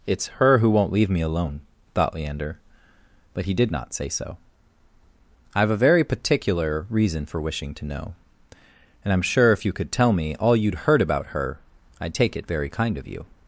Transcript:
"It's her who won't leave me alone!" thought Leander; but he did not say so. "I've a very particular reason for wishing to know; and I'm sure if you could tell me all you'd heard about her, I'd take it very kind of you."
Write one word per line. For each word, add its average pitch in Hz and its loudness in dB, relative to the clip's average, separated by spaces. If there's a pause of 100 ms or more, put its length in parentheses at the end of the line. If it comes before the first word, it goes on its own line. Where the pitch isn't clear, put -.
"It's 98 -4 (120)
her 135 6
who 113 4
won't 101 2
leave 101 2
me 87 2
alone!" 80 -2 (320)
thought - 0
Leander; 76 -6 (760)
but 92 -4
he 98 -2
did 110 2
not 71 -6
say 69 -6
so. - -10 (1120)
"I've 104 4
a 107 0
very 151 4
particular 85 0
reason 92 0
for - -6
wishing 76 -6
to - -10
know; 71 -8 (920)
and 101 2
I'm 90 4
sure 120 4
if 101 0
you 98 0
could 82 -6
tell 123 2
me 78 -2
all 117 4
you'd 107 -2
heard 151 4
about 71 -2
her, 69 -4 (380)
I'd 85 -8
take - 0
it 73 -8
very 76 -4
kind 110 -2
of 67 -12
you." 50 -12 (200)